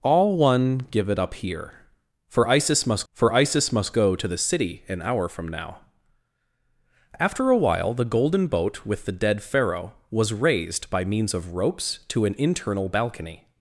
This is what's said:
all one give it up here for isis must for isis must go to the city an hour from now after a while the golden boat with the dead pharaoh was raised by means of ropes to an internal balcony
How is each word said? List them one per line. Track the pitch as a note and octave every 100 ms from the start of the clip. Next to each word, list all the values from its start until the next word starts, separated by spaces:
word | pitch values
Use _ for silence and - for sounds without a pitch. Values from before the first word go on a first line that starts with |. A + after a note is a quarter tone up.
all | C3 E3 G3+ F#3
one | C#3 B2+ C3 C3 B2
give | G#2+ G2+
it | G2
up | F#2
here | - F#2+ E2 - - _ _ _ _ _
for | - A#2
isis | C#3 - D3 B2
must | G#2+ -
for | - A#2
isis | A#2+ C#3+ D3 -
must | A2+ F#2+
go | A#2 G2+
to | F#2 G2
the | E2+
city | - F3 F#2+ D#2+ -
an | F#2
hour | F2+ B2 F2
from | - E2
now | D#2+ D#2+ - _ _ _ _ _ _ _ _ _ _ _ _ _ -
after | F#3+ - C4
a | B3
while | B2+ E2+ F2
the | A#2+
golden | A#2+ A2+ C#3+ F#3+ F3+
boat | F2 F#2+ -
with | G2+ G#2+
the | -
dead | F#2 G#2+ G#2
pharaoh | - C#3 A2 F2 F2+ _ _
was | A2+ G#2+
raised | G#2+ D#3 A2 E2 - -
by | F#2
means | F#2 G#2+ G#2+
of | F2+ E2+
ropes | F2 A#2+ F#3+ - - -
to | A#2+
an | G#2
internal | G2+ D3 F3+ - G2 F#2+
balcony | G2+ A#2+ - D#2+ E2 _ _